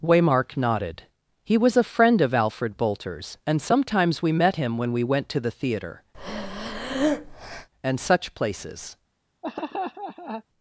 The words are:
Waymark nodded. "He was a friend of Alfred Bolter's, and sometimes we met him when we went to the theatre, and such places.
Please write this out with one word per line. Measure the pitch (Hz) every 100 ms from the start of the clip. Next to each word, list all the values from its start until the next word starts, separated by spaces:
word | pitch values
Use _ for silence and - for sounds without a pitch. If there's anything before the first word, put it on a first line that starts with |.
Waymark | 160 170 170 131 127 139
nodded. | 123 107 92 80 - _ _ _
"He | - 220
was | 247 247
a |
friend | 220 - 233 226
of | 135
Alfred | 120 110 - 117
Bolter's, | 101 113 101 95 78 - -
and | - 156
sometimes | - 247 269 208 175 160
we | 165
met | 165 175
him | 175 123 117
when | 120
we | 120
went | 120 139 -
to | 143
the | 117
theatre, | - 131 107 87 - _ - - 214 208 - 220 220 - 269 302 285 - - - - - _
and | 131 131
such | - 180 -
places. | - 113 95 - - - - _ _ _ _ 320 - 285 403 359 - 392 233 339 220 _ _